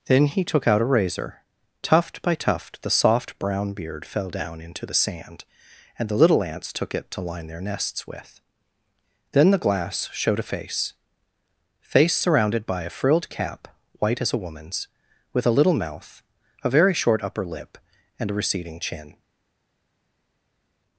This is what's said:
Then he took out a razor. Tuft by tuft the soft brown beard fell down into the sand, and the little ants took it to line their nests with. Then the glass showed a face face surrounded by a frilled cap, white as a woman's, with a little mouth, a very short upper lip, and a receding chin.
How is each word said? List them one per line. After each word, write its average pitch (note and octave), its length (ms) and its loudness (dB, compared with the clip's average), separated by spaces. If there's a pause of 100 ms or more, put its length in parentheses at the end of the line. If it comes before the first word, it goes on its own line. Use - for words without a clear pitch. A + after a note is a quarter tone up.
Then C3+ 200 6
he D#3+ 180 -2
took - 240 2
out G#2+ 140 4
a A2+ 40 2
razor. A2+ 580 0 (380)
Tuft - 400 2
by E3+ 140 0
tuft - 460 -4
the G2+ 80 -6
soft - 500 2
brown G2+ 340 -2
beard D#2+ 320 -8
fell G2 240 -4
down E2 320 -6
into E2 240 -10
the - 80 -10
sand, E2+ 520 -4 (520)
and G#2+ 120 -4
the G#2 80 0
little C#3+ 260 6
ants E2 280 -6
took - 220 -6
it E2 180 -6
to - 100 -6
line E2+ 260 -6
their E2 140 -8
nests - 460 -6
with. - 320 -14 (920)
Then D#3+ 200 8
the G3+ 60 4
glass G2 540 -2
showed G#2+ 280 0
a A2 40 -6
face - 500 -6 (840)
face D#3 360 2
surrounded A2+ 500 0
by F2 180 -4
a E2+ 60 -6
frilled D3+ 380 0
cap, - 400 -8 (320)
white A2 220 0
as A#2+ 100 -2
a B2+ 60 -2
woman's, D#2+ 500 -10 (460)
with B2+ 120 0
a B2 60 6
little D3+ 220 4
mouth, E2 500 -6 (400)
a B2 60 0
very E3+ 240 6
short A2 280 2
upper G2 240 -4
lip, D#2 320 -10 (400)
and G#2 140 -4
a G#2 40 -2
receding E2+ 460 -4
chin. D#2 360 -10 (1800)